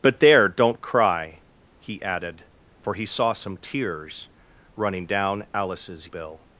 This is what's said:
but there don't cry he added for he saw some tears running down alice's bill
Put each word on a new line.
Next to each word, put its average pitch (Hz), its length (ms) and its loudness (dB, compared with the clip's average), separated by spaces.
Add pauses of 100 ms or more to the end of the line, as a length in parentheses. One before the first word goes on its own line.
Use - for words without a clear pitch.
but 131 180 4
there 147 280 8
don't 117 340 2
cry 85 600 0 (340)
he - 240 -12
added 87 440 -6 (360)
for 101 140 -6
he 107 100 -6
saw 117 280 -2
some 98 240 -10
tears 85 720 -8 (460)
running 95 300 -4
down 98 480 0
alice's 92 540 -6
bill 80 420 -14 (120)